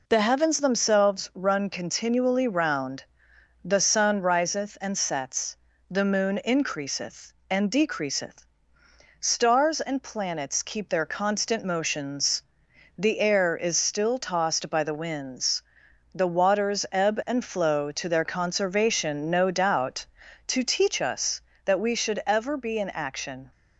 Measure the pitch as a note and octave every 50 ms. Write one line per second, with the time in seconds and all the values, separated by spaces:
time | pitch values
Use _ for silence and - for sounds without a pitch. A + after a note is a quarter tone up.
0 | _ _ A3+ A3 G#3 A3 B3+ C4+ D#4+ D#4+ D4+ - C#4+ C4+ A#3+ - - - G#3+ G#3
1 | G3+ G3+ G3 G3 - - _ F#3 F3+ G3 G3 G3 G3+ F#3+ - F#3 F3+ E3+ - -
2 | A3+ A#3 A#3+ B3+ B3+ B3+ B3 B3+ C4 A#3+ F#3 F3 E3 D#3 D3 C#3 C3+ C3 C3+ C3+
3 | - _ _ _ _ _ - - _ _ _ _ - F3+ G3+ G3 - - - A3
4 | G#3 G#3 G#3 G3+ F3+ F3+ F3 F3 F3+ E3+ - G3+ G#3 G#3 - - G3 G3 G3 -
5 | - - E3 C#3 C3 - - - - - - _ _ _ _ _ _ _ F3+ G3
6 | G3+ G3 G3 F#3+ F#3+ F#3+ G3 - - A3+ B3 C#4+ C4+ - - D#3 C#3+ C3+ - -
7 | - - - - - - _ _ _ _ F#3+ G3 G#3 G3+ G3+ C#4 D#4 - - -
8 | D#3 C3+ - - - - - - _ _ _ _ _ _ _ _ _ _ _ _
9 | - _ _ _ - - - - A#3+ A#3 A#3 C4 D4 D#4+ D#4 - - - C4+ C4
10 | - - - A3 G3 F3+ E3+ D#3 C#3 C#3+ - - - - - A3 F#3+ _ F#3+ E3
11 | D#3 - - - G3+ G#3 G#3 G3 - - A3+ G#3+ G3+ F#3+ F3 E3 D#3 - - D3+
12 | C#3+ C#3 C#3+ C#3 - - - - _ _ _ _ _ _ _ - - - _ -
13 | F3+ A3 - - G#3 G#3+ G#3 G3 F#3 E3+ E3 - - F3 E3 - - - - G#3
14 | G#3 A3+ B3 B3+ - - F#3 E3+ D#3+ D#3+ - - - D#3+ E3+ D#3+ D3+ D#3 D3+ D3
15 | E3 E3+ D#3 D3 C#3 C3 B2+ A#2 - - - - _ _ _ _ _ _ _ _
16 | _ _ - E3+ F#3 F3+ E3+ F3 F3+ F#3+ G3+ G#3 G3+ G3+ G3+ G3 - - - F#3+
17 | G3 G#3 G#3+ G#3+ - - A#3 B3 A#3 - - F#3+ E3+ D#3 D3+ D3 D3 D3 D3 -
18 | - F3 E3 D#3+ D#3+ - - F3+ F3 F3+ E3+ - G3+ F#3 F3+ G#3 A3 A3+ G#3+ -
19 | - D#3 D3 D3 D3 D#3+ F3 F3+ F#3 F#3+ F3 F#3 F#3 G3+ F#3 C3+ B2+ C3 - -
20 | - - _ - - - - - _ - - B3+ B3 - - - F#4+ G4 - -
21 | D#3 B2+ A2 - - - - - _ _ _ _ _ - G3 F3 G#3 A#3 A#3 A3
22 | - A3+ G#3 G3+ - - G#3+ A3 A3 C4+ D4+ C#4 A#3+ A3+ A3 G#3+ G3+ F#3 - E3
23 | D3+ C3+ - - - C#3+ C3 B2+ C3 B2+ _ _ _ _ _